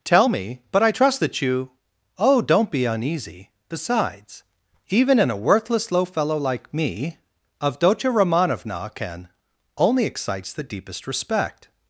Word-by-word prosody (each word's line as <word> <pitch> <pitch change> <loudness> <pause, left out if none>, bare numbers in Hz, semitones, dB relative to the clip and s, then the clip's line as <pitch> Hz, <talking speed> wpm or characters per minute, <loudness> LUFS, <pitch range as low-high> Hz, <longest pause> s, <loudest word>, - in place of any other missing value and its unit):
"Tell - - +6
me, 120 +7 -4
but 195 - +4
I 225 0 +6
trust 270 +4 +3
that - - -1
you..." 130 0 -1 0.5
"Oh, 270 -3 +5
don't 220 0 +3
be 130 -4 0
uneasy. 115 - -5 0.2
Besides, 165 - -3 0.5
even 255 +4 +5
in 165 - +4
a 115 - -2
worthless 220 - +1
low 180 0 +2
fellow 155 -3 -2
like 130 -1 -4
me, 155 0 -3 0.4
Avdotya 175 - +2
Romanovna 175 - +1
can 90 +1 -9 0.5
only 245 -2 +3
excites 95 - -5
the 150 - -7
deepest 100 -7 -10
respect." - - -3
155 Hz, 140 wpm, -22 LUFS, -, 0.5 s, Tell